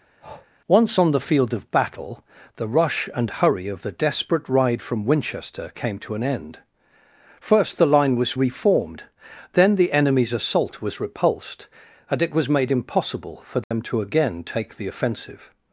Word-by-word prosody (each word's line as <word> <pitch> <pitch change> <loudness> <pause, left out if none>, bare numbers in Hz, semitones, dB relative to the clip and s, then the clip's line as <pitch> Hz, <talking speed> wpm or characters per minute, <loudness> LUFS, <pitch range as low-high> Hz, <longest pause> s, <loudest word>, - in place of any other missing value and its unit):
Once 210 +3 +5
on 175 -3 +5
the 140 -2 +1
field 135 -5 +1
of - - -5
battle, - - -2 0.3
the 115 - -6
rush 160 +5 +1
and 120 -2 -1
hurry 95 -1 +1
of 100 -4 -7
the - - -6
desperate 155 +1 -1
ride 130 -2 +2
from 110 -3 -5
Winchester 150 0 -2
came 100 - -5
to 110 - -9
an 105 +2 -4
end. 125 - -5 0.8
First 215 -3 +2
the 170 - +6
line 145 -3 +4
was 125 +1 0
reformed, 130 +10 0 0.5
then 195 +3 +6
the 180 -4 +3
enemy's 135 -5 +3
assault 115 - -1
was - - -5
repulsed, - - -2 0.4
and - - -1
it 170 - +1
was 155 -2 0
made 140 -2 +2
impossible 125 -3 -3
for - - -3
them 115 -1 -4
to 115 -2 -2
again 105 - 0
take - - -6
the - - -7
offensive. - - -6
135 Hz, 165 wpm, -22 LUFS, 115-160 Hz, 0.8 s, the